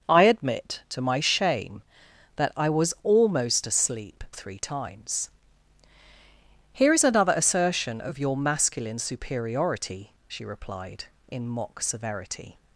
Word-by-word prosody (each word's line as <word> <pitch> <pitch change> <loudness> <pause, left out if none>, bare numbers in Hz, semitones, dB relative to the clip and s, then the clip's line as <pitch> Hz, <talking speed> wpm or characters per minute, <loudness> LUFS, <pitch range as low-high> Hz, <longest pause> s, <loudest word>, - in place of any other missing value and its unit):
"I 170 +2 +9
admit, 195 - +2
to 130 - -7
my 130 +1 0
shame, 155 - 0 0.5
that - - -1
I 155 0 +1
was 160 +2 +1
almost 200 - +3
asleep 110 -3 0
three 100 0 -13
times." 115 -3 -5 1.4
"Here 280 +3 +4
is 320 -1 +6
another 210 -9 +4
assertion 165 - +2
of 170 +2 -9
your 140 -1 -2
masculine 145 -5 0
superiority," 120 - -5
she 115 - -11
replied, 95 -3 -12 0.2
in 125 -2 -9
mock 120 0 -8
severity. 110 -5 -6
130 Hz, 120 wpm, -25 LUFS, 115-165 Hz, 1.4 s, I